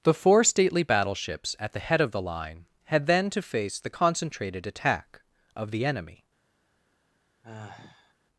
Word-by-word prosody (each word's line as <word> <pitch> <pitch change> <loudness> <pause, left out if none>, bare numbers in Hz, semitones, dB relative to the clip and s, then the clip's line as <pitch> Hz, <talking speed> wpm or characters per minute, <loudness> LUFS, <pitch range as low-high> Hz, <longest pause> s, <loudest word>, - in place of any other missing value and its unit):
The 160 -1 +5
four 195 +7 +7
stately 190 -6 +4
battleships 100 - -1
at 105 0 -8
the - - -6
head 160 0 +2
of 145 -7 +1
the 100 -2 -5
line 85 -1 -9 0.2
had 155 -5 +1
then 180 +4 +3
to 205 +1 -3
face 100 - -5
the - - -9
concentrated 155 - -2
attack - - -3 0.3
of 110 -1 -8
the 115 +3 -3
enemy. 130 - -5
145 Hz, 145 wpm, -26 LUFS, -, 0.3 s, four